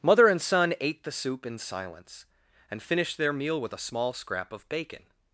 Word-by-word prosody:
Mother 230 +2 +10
and 190 -6 +4
son 175 -2 +4
ate 150 +3 -2
the 155 - -7
soup 130 -2 -4
in 115 -2 -8
silence 90 -4 -10 0.5
and 105 +1 -8
finished 170 +3 0
their 145 -2 +2
meal 150 +2 -2
with - - -6
a - - -6
small 125 +1 -2
scrap 90 -3 -6
of 105 - -13
bacon. 155 0 -6
145 Hz, 205 wpm, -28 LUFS, 115-165 Hz, 0.5 s, Mother